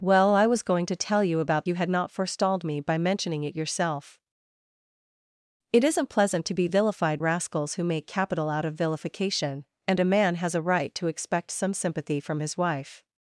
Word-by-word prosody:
"Well, 190 +1 +6
I 205 +2 +6
was 235 -1 +2
going 175 -1 +1
to 185 - -2
tell 210 +3 +1
you 165 -4 +1
about 155 -1 0
you 175 - 0
had 175 0 -1
not 180 0 0
forestalled 190 -1 -1
me 150 -2 -3
by 160 +2 -1
mentioning 175 -4 -1
it 145 +1 -6
yourself. 155 -1 -3 1.5
It 235 - +7
isn't 305 -1 +2
pleasant 190 -6 +2
to 195 - -2
be 180 -2 +1
vilified 180 -6 +1
rascals 160 -1 -1
who 175 -2 -3
make 160 -3 -2
capital 185 -5 -2
out 155 +1 -2
of 155 -1 -4
vilification, 160 -2 -2 0.2
and 190 -1 +3
a 180 +1 +3
man 195 -3 +4
has 175 0 -3
a 170 - +1
right 180 +2 0
to 175 - -3
expect 170 +2 -3
some 190 0 -1
sympathy 160 -6 -3
from 150 +2 -5
his 150 0 -4
wife." 165 -6 -3
175 Hz, 195 wpm, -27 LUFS, 155-190 Hz, 1.5 s, It